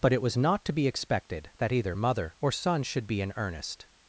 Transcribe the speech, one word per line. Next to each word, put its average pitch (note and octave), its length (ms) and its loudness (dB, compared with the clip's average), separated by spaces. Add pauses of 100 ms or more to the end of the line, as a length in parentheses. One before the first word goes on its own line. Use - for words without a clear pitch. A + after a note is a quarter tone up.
But B2 120 6
it A#2+ 80 2
was A#2+ 140 0
not D#3+ 300 2
to - 80 -2
be C#3+ 140 2
expected - 720 -4
that A#2 120 0
either G#2 240 0
mother G#2+ 460 0
or C#3 120 2
son E3 320 0
should A#2 220 -4
be G2+ 140 -2
in G2 160 -4
earnest. F2+ 500 -6 (220)